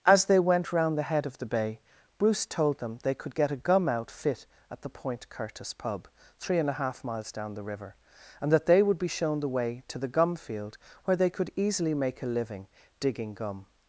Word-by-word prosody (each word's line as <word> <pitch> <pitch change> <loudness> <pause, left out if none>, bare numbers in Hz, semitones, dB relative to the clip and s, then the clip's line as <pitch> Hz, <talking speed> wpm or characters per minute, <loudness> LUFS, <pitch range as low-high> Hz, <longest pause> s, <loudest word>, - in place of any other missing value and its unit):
As 195 +1 +10
they 195 -1 +7
went 180 -1 +3
round 160 -2 +2
the 150 0 -1
head 150 -2 +1
of 140 +1 -10
the 130 - -6
bay 110 -1 -2 0.4
Bruce 215 0 +3
told 150 -4 +1
them 115 -1 -6
they 135 - +1
could 140 -1 -10
get 145 -2 +2
a 135 -3 -5
gum 180 0 +4
out 115 -1 -2
fit - - -3 0.2
at - - -12
the - - -8
Point - - -7
Curtis - - -8
pub, - - -6 0.3
three 180 - 0
and 150 -3 +2
a 140 +1 -3
half 130 -1 -3
miles 115 -3 -6
down 105 -1 -7
the 105 0 -10
river, 100 -2 -9 0.4
and 145 - -1
that 160 0 +5
they 175 +3 +9
would 200 -3 +3
be 180 - -1
shown 155 -2 -1
the 145 - -1
way 125 0 -2
to - - -7
the 135 - -3
gum 165 +6 +3
field 105 -6 -9 0.3
where 185 -1 +3
they 185 -1 +4
could 180 0 -3
easily 195 -6 +1
make 135 -3 -2
a 120 - -2
living 105 -5 -4 0.3
digging 115 -6 -2
gum. 100 -2 -7
145 Hz, 230 wpm, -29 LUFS, 115-175 Hz, 0.4 s, As